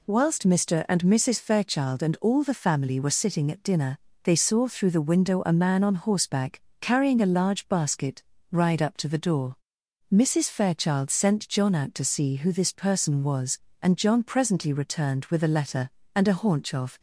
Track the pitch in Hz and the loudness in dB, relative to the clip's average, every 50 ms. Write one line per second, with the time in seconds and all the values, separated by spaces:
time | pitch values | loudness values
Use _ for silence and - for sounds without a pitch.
0 | _ - 202 233 277 320 311 - - 185 180 165 - - 175 160 - - 185 175 | _ 0 2 2 2 2 0 2 2 2 2 2 0 0 -2 -2 0 0 0 2
1 | 175 180 208 226 - 269 220 - - - 214 214 196 - - 156 139 131 131 127 | 4 4 2 4 2 0 -2 -2 -2 0 0 0 0 -2 -2 -2 -2 -2 -2 -2
2 | 160 160 156 - - 220 247 294 294 - 254 - - 185 156 143 135 131 131 131 | -2 -2 -2 0 0 0 2 2 0 0 -4 -2 0 0 0 0 0 -2 -2 -2
3 | 131 143 - - - 208 - 165 147 143 175 - _ 196 190 160 139 131 139 - | -2 -2 -2 0 -2 -2 -2 -2 -2 -2 -4 -4 _ -2 0 0 0 -2 -4 -8
4 | _ - - _ _ - 170 156 - - 220 226 254 247 - - 208 185 170 165 | _ -20 -20 _ _ 0 2 2 2 0 0 0 0 -2 -4 -2 -2 0 0 0
5 | 147 151 170 185 185 190 185 185 - - 165 170 180 185 190 190 196 202 202 170 | 0 2 2 2 2 2 0 -2 0 0 2 2 2 2 2 2 2 0 0 -2
6 | - 220 208 175 - - - 135 131 143 - - _ - _ _ - - 240 262 | -2 -2 0 0 -2 -2 -2 -4 -4 -4 -8 -16 _ -20 _ _ -2 0 0 2
7 | 269 277 262 226 214 185 180 180 185 196 202 - - _ 196 175 156 143 - - | 2 2 2 2 2 2 2 2 2 0 -2 -4 -2 _ -2 0 0 -2 -4 -4
8 | 143 135 - - _ _ - - _ _ - 170 170 170 165 151 156 143 _ - | -4 -6 -6 -8 _ _ -20 -20 _ _ 0 0 2 2 2 0 0 -2 _ -6
9 | - 147 160 156 - 180 160 143 131 131 131 _ _ _ _ _ _ _ _ _ | -6 -4 -4 -2 0 0 0 0 -2 -4 -8 _ _ _ _ _ _ _ _ _
10 | _ _ 196 196 262 - - 339 311 - - - 208 185 165 - - 165 147 139 | _ _ 4 4 4 4 2 0 -2 -2 -2 0 0 0 0 -2 -2 -2 0 0
11 | 135 - - - - 202 208 208 - _ - 208 202 208 185 151 135 - _ - | -2 -2 -2 0 2 2 0 0 -2 _ -2 0 0 2 2 0 -2 -4 _ -6
12 | 135 - - - 147 135 135 135 147 190 175 190 180 - - - - 196 196 180 | -4 -4 -2 -2 -2 -2 -2 0 -2 -2 0 0 -2 -2 -4 -4 -2 -2 0 0
13 | - 160 143 139 139 147 139 131 127 127 - - - - - _ - 180 180 - | 0 0 0 0 0 -2 -2 -2 -4 -6 -6 -8 -10 -20 -16 _ 0 0 2 2
14 | - 208 226 240 226 - - 262 262 - 196 160 - 151 139 143 143 - - - | 2 2 2 2 0 0 -2 0 0 2 0 -2 0 -2 -2 -2 -4 -4 -4 -2
15 | 151 139 135 135 - - 175 160 170 156 156 156 143 - - 131 127 139 _ - | -2 -2 -2 -4 -2 -2 -2 0 2 2 2 0 -2 -2 -4 -6 -6 -6 _ -20
16 | - - _ 202 196 208 190 175 - 220 165 143 - - - 135 127 127 - - | -20 -6 _ 0 2 2 2 2 2 0 0 0 -2 -4 -6 -6 -6 -6 -10 -14